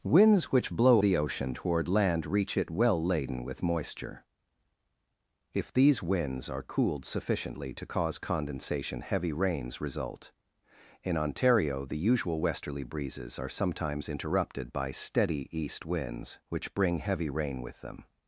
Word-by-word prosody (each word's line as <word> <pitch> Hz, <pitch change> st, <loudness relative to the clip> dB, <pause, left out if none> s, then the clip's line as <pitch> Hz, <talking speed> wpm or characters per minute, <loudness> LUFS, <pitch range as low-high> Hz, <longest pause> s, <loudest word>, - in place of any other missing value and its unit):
Winds 200 Hz, 0 st, +7 dB
which 130 Hz, -2 st, +3 dB
blow 120 Hz, -3 st, +6 dB
the 100 Hz, -3 st, +4 dB
ocean 70 Hz, -3 st, -1 dB
toward 85 Hz, +4 st, -1 dB
land 95 Hz, -5 st, +3 dB
reach 100 Hz, -1 st, 0 dB
it -, -, 0 dB
well 100 Hz, -3 st, +3 dB
laden 70 Hz, -8 st, -1 dB
with -, -, -8 dB
moisture. 85 Hz, -3 st, -3 dB, 1.3 s
If -, -, -3 dB
these 135 Hz, +1 st, +6 dB
winds 80 Hz, -8 st, -1 dB
are 65 Hz, 0 st, -5 dB
cooled -, -, 0 dB
sufficiently 65 Hz, -3 st, -3 dB
to -, -, -9 dB
cause -, -, -1 dB
condensation, 75 Hz, -1 st, -3 dB
heavy 85 Hz, -3 st, -1 dB
rains 80 Hz, -8 st, -2 dB
result. 75 Hz, -3 st, -5 dB, 0.7 s
In 85 Hz, -3 st, 0 dB
Ontario 75 Hz, -, +3 dB
the 70 Hz, -, -5 dB
usual 90 Hz, -4 st, +2 dB
westerly 70 Hz, -3 st, -2 dB
breezes 65 Hz, -3 st, -6 dB
are -, -, -5 dB
sometimes 75 Hz, -1 st, -2 dB
interrupted 65 Hz, -2 st, -2 dB
by 65 Hz, -1 st, -3 dB
steady 70 Hz, +1 st, 0 dB
east 80 Hz, -3 st, -4 dB
winds, -, -, -3 dB
which -, -, -4 dB
bring 90 Hz, -4 st, +2 dB
heavy 85 Hz, -4 st, -1 dB
rain 70 Hz, -3 st, -3 dB
with -, -, -10 dB
them. -, -, -11 dB
80 Hz, 145 wpm, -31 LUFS, 70-95 Hz, 1.3 s, Winds